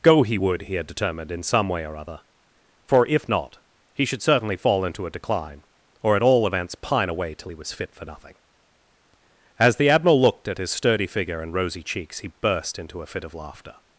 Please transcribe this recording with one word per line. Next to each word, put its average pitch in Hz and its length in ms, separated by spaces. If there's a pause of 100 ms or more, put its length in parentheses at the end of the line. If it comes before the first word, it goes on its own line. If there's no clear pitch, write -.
Go 160 220
he 110 140
would 92 280
he 98 120
had 82 120
determined, 82 440
in 87 120
some 104 260
way 85 160
or 78 120
other, 78 240 (640)
for 127 220
if 147 220
not, 85 300 (340)
he 139 120
should - 180
certainly 110 340
fall 98 280
into 90 200
a 82 60
decline, 78 540 (380)
or 107 120
at 101 80
all 123 240
events 90 280
pine 110 340
away 85 260
till - 160
he 85 60
was 78 180
fit - 220
for - 100
nothing. 76 320 (1200)
As 117 200
the 143 120
Admiral 156 320
looked 117 280
at 95 80
his 90 140
sturdy 107 360
figure 85 340
and 82 120
rosy 90 280
cheeks - 380
he 87 140
burst - 440
into 85 240
a 76 60
fit 90 180
of 80 100
laughter. 76 400 (240)